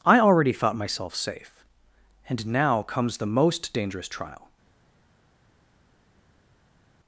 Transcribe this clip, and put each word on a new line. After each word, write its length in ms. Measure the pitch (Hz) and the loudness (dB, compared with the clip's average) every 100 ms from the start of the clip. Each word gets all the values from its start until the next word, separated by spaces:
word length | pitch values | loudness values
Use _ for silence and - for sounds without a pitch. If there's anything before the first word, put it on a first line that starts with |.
I 160 | - 240 | 6 6
already 340 | 214 170 139 | 6 6 4
thought 220 | 113 113 | 2 -2
myself 380 | 110 101 - 90 | -2 -6 -6 -8
safe, 500 | - - 87 - _ _ _ _ _ _ _ - | -8 -8 -10 -18 _ _ _ _ _ _ _ -8
and 200 | 123 110 | -6 -2
now 340 | 120 147 113 | 0 0 0
comes 360 | 104 - 120 - | -2 -4 -4 -4
the 100 | 107 | -2
most 440 | 113 165 165 - | 2 2 0 -8
dangerous 360 | 123 101 95 - | -6 -6 -8 -12
trial. 440 | - 76 - - _ _ _ _ _ _ _ _ _ _ _ _ _ _ _ _ _ _ _ _ _ _ _ _ _ | -12 -12 -14 -20 _ _ _ _ _ _ _ _ _ _ _ _ _ _ _ _ _ _ _ _ _ _ _ _ _